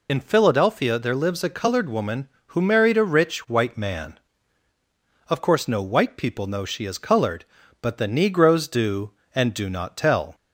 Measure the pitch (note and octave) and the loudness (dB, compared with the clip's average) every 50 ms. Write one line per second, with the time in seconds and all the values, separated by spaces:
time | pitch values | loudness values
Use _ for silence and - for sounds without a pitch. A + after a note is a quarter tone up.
0 | _ - C#3 C3 - - - A3 A3 F3+ B2 C3+ E3+ G#3+ - - C#3+ A#2+ A2+ A#2+ | _ -4 -4 -4 -2 0 2 4 4 6 4 4 2 2 0 -2 -2 -2 -2 0
1 | A#2+ A#2+ B2+ C3+ D#3 F3+ F3+ E3+ - F3 - - - A#3+ B3 B3 G#3 D3 A2 A2 | -2 -2 -2 0 0 -2 -2 -2 -6 -6 -6 -2 -2 0 0 0 -2 -2 -4 -4
2 | G#2 G2+ A2+ C3 C#3 _ _ _ _ _ - E3 F3+ F#3+ A3 A3 A3+ A3+ A3 A3 | -4 -2 -4 -6 -6 _ _ _ _ _ -4 -2 0 2 4 4 4 4 2 2
3 | A3 F#3 D3 D3+ E3+ - - - - - A#2 A#2 A#2+ A#2+ - A2+ G#2 G2+ F#2 D#2+ | 0 2 2 2 2 2 -4 -12 -8 0 0 0 0 0 -4 -6 -6 -4 -4 -6
4 | D#2 D#2+ E2 _ _ _ _ _ _ _ _ _ _ _ _ _ _ _ _ _ | -8 -12 -14 _ _ _ _ _ _ _ _ _ _ _ _ _ _ _ _ _
5 | _ _ _ _ _ - E3 - - - E3+ D3 - - A#2 G#2 G2 F#2+ G#2+ C#3+ | _ _ _ _ _ -4 -4 -2 2 2 2 2 2 -2 -2 -2 -2 0 0 0
6 | A#3 B3+ - - - B2 - - G2+ G2 G2+ G2+ G2 - - - A2 F#2+ F2 - | 0 0 -4 -6 -6 -6 -4 -4 -6 -4 -4 -6 -6 -8 -8 -8 -8 -8 -8 -10
7 | - - A3 A3+ D3 G2+ E2 E2 - _ _ _ _ _ _ _ - A#2+ A2+ - | 0 2 2 2 2 0 -2 -8 -14 _ _ _ _ _ _ _ -6 -6 -4 -2
8 | A2+ G2+ A2 C#3+ F#3 G#3 F#3 F3 D#3+ D#3+ E3 E3 D3 - - A#2+ A2+ G#2 G2 G2 | -4 -2 0 0 0 0 4 4 6 6 6 2 -2 -2 -2 -2 0 0 -2 -4
9 | G2+ G#2 _ _ _ _ _ C3 B2 A#2+ G2+ - G#2 F#2+ F#2 F2+ F2 - _ - | -6 -8 _ _ _ _ _ 0 0 0 0 -4 -6 -4 -4 -6 -6 -8 _ -2
10 | - D#3 C3 F#2+ D2 D#2+ - _ _ _ | 2 2 2 2 -2 -6 -14 _ _ _